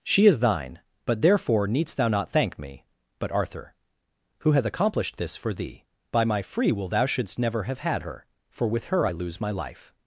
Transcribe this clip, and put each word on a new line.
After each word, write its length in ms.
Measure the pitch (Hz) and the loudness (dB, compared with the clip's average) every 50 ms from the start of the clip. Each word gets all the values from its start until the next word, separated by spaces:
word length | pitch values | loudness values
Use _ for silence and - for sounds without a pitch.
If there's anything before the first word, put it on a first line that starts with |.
| _ | _
"She 220 | - - 196 214 | 0 2 6 8
is 140 | 214 151 113 | 6 6 6
thine, 400 | 120 113 98 78 67 65 78 - _ _ _ _ _ | 2 2 2 0 -4 -8 -12 -16 _ _ _ _ _
but 160 | - 120 107 | -2 0 4
therefore 460 | 117 175 208 190 - - 117 104 101 | 4 4 4 4 2 0 0 2 2
needst 300 | 101 113 139 165 - - | 2 0 0 0 -2 0
thou 100 | - 123 | 0 0
not 240 | 113 107 101 95 - | 2 2 0 -2 0
thank 260 | - 156 131 90 - | 0 0 0 0 -4
me, 280 | - 73 69 67 - _ _ _ _ _ _ _ _ | -8 -12 -12 -12 -16 _ _ _ _ _ _ _ _
but 120 | - - | -6 -2
Arthur 440 | - 101 92 - - 71 - - _ _ _ _ _ _ _ _ _ _ _ _ _ _ | 0 -2 -2 -2 -6 -14 -14 -14 _ _ _ _ _ _ _ _ _ _ _ _ _ _
who 140 | - 156 147 | 0 2 2
hath 120 | 147 107 | 4 2
accomplished 520 | 110 - - 190 214 - 120 98 - - | 0 -2 0 -2 0 0 -2 -4 -4 -4
this 200 | - 92 82 - | -6 -4 -4 -4
for 160 | - - 113 101 | -4 -4 -6 -4
thee. 320 | 92 92 65 60 - _ _ _ _ _ _ | -4 -6 -8 -8 -14 _ _ _ _ _ _
By 120 | - 117 113 | 0 0 2
my 180 | 113 107 101 | 2 0 -2
free 300 | 98 - - - 262 185 | -4 -4 -4 0 0 0
will 180 | 117 101 95 87 | 0 0 -2 -2
thou 160 | 98 104 127 | 0 0 0
shouldst 320 | 135 - - 113 - - | 0 0 -4 -4 -4 -2
never 260 | - 120 117 110 113 92 | -2 -2 -2 -2 -2 -4
have 160 | 110 135 - | -4 -6 -4
had 240 | - 170 139 87 | -4 -4 -4 -4
her, 240 | 78 80 65 - _ _ _ _ _ _ | -4 -8 -10 -12 _ _ _ _ _ _
for 180 | _ - 123 107 | _ -4 -2 0
with 180 | 110 113 - | 0 -2 -2
her 200 | - 185 190 - | 0 0 2 2
I 80 | 95 | 0
lose 280 | 87 82 87 87 82 - | 0 -2 -4 -6 -4 -4
my 100 | 107 104 | -4 -4
life." 420 | 104 92 73 64 58 - - - _ _ _ | -4 -4 -6 -8 -12 -18 -20 -20 _ _ _